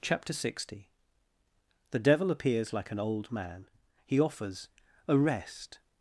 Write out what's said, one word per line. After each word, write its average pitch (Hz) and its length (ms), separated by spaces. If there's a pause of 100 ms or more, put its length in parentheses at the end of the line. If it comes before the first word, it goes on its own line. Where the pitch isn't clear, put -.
Chapter - 300
sixty - 560 (1000)
The 123 80
Devil 151 320
appears 120 420
like 104 200
an 104 80
old 107 320
man. 92 320 (400)
He 135 160
offers 104 480 (380)
"a 139 100
rest." - 600 (220)